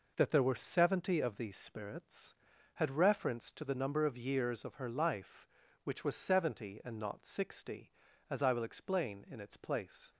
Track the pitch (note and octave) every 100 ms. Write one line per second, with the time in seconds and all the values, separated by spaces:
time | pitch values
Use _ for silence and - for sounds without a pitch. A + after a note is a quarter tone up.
0 | _ - C#3+ D3 B2+ B2 - - E3+ F#3
1 | F3+ E3+ B2 G2+ A2 - - A2 G#2 C#3+
2 | _ - - _ _ _ _ - D3+ C3+
3 | F#3+ G#3 D3 A#2 - - C3+ C3 C3+ D3
4 | D3+ A#2+ B2 C3+ B2 A#2 A#2 - B2 B2
5 | D#3+ G#2+ F#2 - - _ _ _ - C3
6 | D3+ - - F#3+ E3 A2 G#2 G#2 B2 A2
7 | G#2+ - - - F#3+ - - G#2+ - _
8 | _ _ _ C3 C3+ A#2+ A#2 - - F#3
9 | B2+ G2+ F#3+ B2 G#2 - - C3 F#2+ -
10 | -